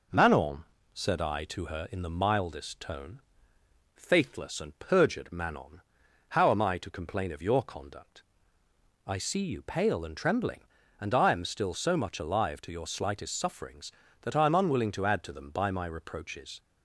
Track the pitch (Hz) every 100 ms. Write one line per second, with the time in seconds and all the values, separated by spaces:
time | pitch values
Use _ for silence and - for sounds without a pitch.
0 | _ 131 220 165 76 71 - _ _ -
1 | - 85 78 76 80 - 82 78 87 92
2 | 85 85 98 107 87 76 - - - 73
3 | 71 127 _ _ _ _ _ _ _ _
4 | - 180 139 - 73 - 76 - - 185
5 | 151 - - 87 85 73 67 90 _ _
6 | _ _ _ 160 175 104 104 90 - -
7 | 85 98 95 76 90 131 - - 69 69
8 | - - _ _ _ _ _ _ _ _
9 | - 98 - 196 190 71 - 160 208 107
10 | 80 78 151 233 - - _ _ _ _
11 | 104 123 185 98 87 - 98 82 165 175
12 | 98 - 78 104 95 73 - 85 82 -
13 | 98 101 82 - 180 - 64 65 - _
14 | _ _ 117 147 151 170 196 131 110 95
15 | 98 98 - 71 69 87 98 95 87 80
16 | - 82 78 - 67 - _ _